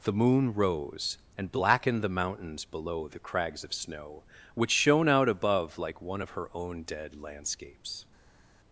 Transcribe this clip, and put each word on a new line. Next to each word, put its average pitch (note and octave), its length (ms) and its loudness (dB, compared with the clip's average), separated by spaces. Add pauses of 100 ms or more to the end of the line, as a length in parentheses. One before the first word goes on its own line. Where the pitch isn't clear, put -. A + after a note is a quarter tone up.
The G#2 200 2
moon B2+ 320 4
rose F2+ 640 -2 (180)
and F#2+ 140 -6
blackened A2+ 520 4
the G#2 60 0
mountains F2+ 560 -4
below D#2+ 420 -6
the D2 120 -14
crags E2 440 -4
of C#2+ 80 -12
snow, D2+ 540 -10 (300)
which A2+ 160 2
shone D3+ 360 6
out C3+ 220 6
above F#2+ 480 2
like D#2+ 240 -6
one F#2+ 200 -6
of F#2+ 100 -6
her F2+ 240 -8
own F2 300 -6
dead D#2 300 -10
landscapes. D2 920 -12 (680)